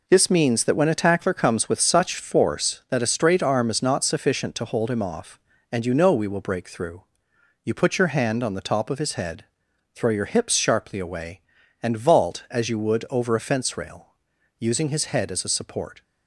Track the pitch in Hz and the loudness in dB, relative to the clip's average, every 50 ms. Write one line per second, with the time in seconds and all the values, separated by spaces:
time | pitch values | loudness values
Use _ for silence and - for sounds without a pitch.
0 | _ _ 180 185 - - 185 170 156 131 117 110 - - - - 147 156 160 - | _ _ 6 6 6 4 4 4 4 4 2 2 2 0 2 2 2 2 2 2
1 | - 170 170 170 - 190 180 - - 131 113 110 - - 113 - - - - 175 | 4 4 4 4 0 -2 0 2 2 2 2 2 0 -2 0 0 0 2 4 2
2 | - - - - - - - 160 113 82 76 78 - - - - _ _ 131 127 | 2 2 -6 -10 -10 0 2 2 2 2 0 -2 -4 -6 -6 -8 _ _ -2 -2
3 | 120 - - - 165 160 180 180 170 135 139 127 120 113 107 - - 127 139 - | 0 -2 -2 2 2 2 2 2 2 0 2 2 0 0 -2 0 0 0 0 0
4 | - - - 147 - 147 117 - - 95 - - 113 - - 113 110 117 123 117 | 0 -2 -2 0 0 -2 -2 -2 -4 -6 -6 -8 -8 -4 -2 -2 -2 -2 -2 -4
5 | 101 90 82 82 - - - _ _ _ _ _ _ _ - 117 110 123 123 143 | -4 -4 -6 -10 -12 -16 -20 _ _ _ _ _ _ _ -6 -4 0 0 2 4
6 | 175 190 170 110 104 98 98 98 - - 95 90 - - - - 90 85 85 90 | 4 4 4 2 0 -2 -4 -6 -4 -4 -6 -6 -6 -12 -10 -10 -10 -10 -10 -16
7 | _ _ _ _ _ _ _ _ _ _ _ _ _ - 107 - - 175 - - | _ _ _ _ _ _ _ _ _ _ _ _ _ -6 -2 0 0 0 2 2
8 | 185 156 131 156 120 110 110 117 127 110 95 95 - - 117 107 110 - 139 127 | 0 2 2 0 0 0 0 -2 -2 -4 -4 -6 -2 -2 -2 -2 0 -2 -4 -4
9 | 156 143 - - 92 85 80 76 - _ _ _ _ _ _ _ _ _ _ - | -4 -6 -4 -6 -6 -6 -8 -10 -16 _ _ _ _ _ _ _ _ _ _ 0
10 | - 117 110 101 101 - - 233 233 - - - - - 113 107 - - - 101 | 0 0 2 0 -2 0 0 -2 0 2 -2 0 2 2 0 0 -2 -6 -8 -8
11 | 90 85 90 85 82 85 85 _ _ _ _ _ _ _ _ _ - 117 117 107 | -8 -6 -8 -8 -8 -10 -12 _ _ _ _ _ _ _ _ _ -4 -2 -2 0
12 | 113 156 170 131 87 87 - - - _ - 123 117 110 117 107 107 107 110 113 | 4 6 6 6 4 2 -4 -12 -14 _ -4 -4 -2 -2 -2 -2 0 0 0 0
13 | - - 135 123 120 120 113 110 - - 139 131 123 - - - 78 - - 85 | -2 -2 -4 -2 0 0 -2 -2 -2 -6 -8 -6 -6 -6 -6 -8 -10 -10 -14 -20
14 | - _ _ _ _ _ _ _ _ _ _ _ 113 113 120 - 160 143 147 151 | -20 _ _ _ _ _ _ _ _ _ _ _ -2 -2 0 0 -2 -2 -2 -4
15 | - - - 123 98 92 92 - - - - - - - - 107 82 - - - | -4 -2 -2 -4 -2 -2 -6 -8 -4 -4 -6 -6 -6 -8 -8 -10 -10 -10 -14 -20
16 | _ _ _ _ _ | _ _ _ _ _